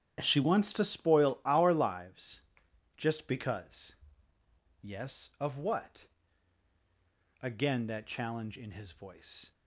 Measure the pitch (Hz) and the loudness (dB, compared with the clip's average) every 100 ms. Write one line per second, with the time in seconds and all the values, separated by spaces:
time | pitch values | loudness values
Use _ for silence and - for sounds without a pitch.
0 | _ - - 143 143 196 202 - 165 - | _ -4 2 4 6 4 4 0 0 0
1 | 165 156 143 127 131 147 175 160 117 90 | 6 6 6 2 2 4 6 4 2 -2
2 | 90 - - - _ _ _ _ _ - | -10 -14 -12 -12 _ _ _ _ _ -2
3 | 151 151 - 123 135 104 - - - - | -2 0 -4 -4 -2 -4 -8 -14 -14 -16
4 | - _ _ _ _ _ _ _ 101 98 | -20 _ _ _ _ _ _ _ -12 -8
5 | 135 - - _ 143 135 170 180 - - | -6 -8 -10 _ -6 -4 -2 -4 -6 -20
6 | - _ _ _ _ _ _ _ _ _ | -20 _ _ _ _ _ _ _ _ _
7 | _ _ _ _ 131 107 143 127 113 110 | _ _ _ _ -8 -2 0 0 -2 -6
8 | 107 - 117 117 110 104 113 95 101 - | -8 -6 -4 -4 -8 -10 -12 -12 -14 -14
9 | 98 80 - - - _ | -16 -16 -12 -12 -14 _